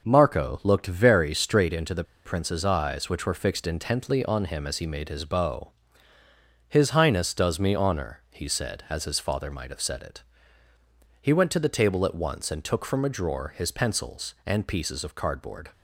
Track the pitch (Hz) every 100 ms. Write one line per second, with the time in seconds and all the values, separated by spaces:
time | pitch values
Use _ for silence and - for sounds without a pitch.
0 | 110 139 143 90 67 67 101 98 - 90
1 | 123 101 76 82 - 110 87 85 82 87
2 | 82 _ - 87 - 85 95 90 73 73
3 | - 87 - 90 98 - 85 82 - 123
4 | - 135 - 107 92 78 73 - 82 73
5 | 76 73 80 90 82 60 - _ _ _
6 | _ _ _ _ _ _ _ 151 143 156
7 | 160 92 87 - 90 82 98 101 98 80
8 | 60 - _ - - - 69 - - 76
9 | - 73 - 69 71 69 65 - - 62
10 | - - _ _ _ _ _ _ _ _
11 | _ _ - 156 175 180 147 - 104 92
12 | 92 82 78 - - 80 - 113 - 135
13 | 139 127 85 67 69 - 87 - 120 -
14 | - - - - - 104 101 92 76 -
15 | - - 85 69 - 50 80 _